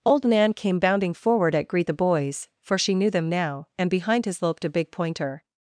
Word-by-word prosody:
Old 285 Hz, -2 st, +4 dB
Nan 215 Hz, -2 st, +5 dB
came 195 Hz, -4 st, -1 dB
bounding 190 Hz, -1 st, +2 dB
forward 180 Hz, -4 st, +2 dB
at 150 Hz, -2 st, 0 dB
greet 175 Hz, -2 st, -1 dB
the 165 Hz, -, -1 dB
boys, 150 Hz, -4 st, -1 dB
for 195 Hz, -2 st, -1 dB
she 195 Hz, 0 st, +2 dB
knew 200 Hz, +3 st, +2 dB
them 170 Hz, -4 st, -1 dB
now, 160 Hz, -4 st, -3 dB
and 180 Hz, -1 st, -1 dB
behind 220 Hz, +5 st, +1 dB
his 180 Hz, -3 st, -4 dB
loped 170 Hz, 0 st, -2 dB
a -, -, 0 dB
big 160 Hz, 0 st, -3 dB
pointer. 160 Hz, -4 st, -5 dB
180 Hz, 225 wpm, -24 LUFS, 165-200 Hz, -, Nan